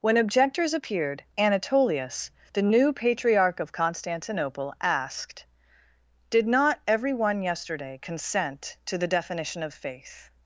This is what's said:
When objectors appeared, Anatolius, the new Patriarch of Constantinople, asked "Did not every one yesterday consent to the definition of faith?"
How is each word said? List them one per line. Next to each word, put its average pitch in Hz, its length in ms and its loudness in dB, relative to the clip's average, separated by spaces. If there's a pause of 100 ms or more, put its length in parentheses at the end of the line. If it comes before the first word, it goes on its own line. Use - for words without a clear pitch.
When 220 160 4
objectors 269 560 2
appeared, 156 500 -2 (140)
Anatolius, 202 920 2 (220)
the 202 100 0
new 233 280 4
Patriarch 233 680 2
of 160 120 -4
Constantinople, 165 1080 -4
asked 143 640 -4 (840)
"Did 226 160 4
not 277 400 2
every 226 260 0
one 208 300 0
yesterday 143 580 -6
consent 165 760 -6 (100)
to 190 100 -4
the 175 100 0
definition 175 540 -4
of 156 140 -8
faith?" - 560 -14 (140)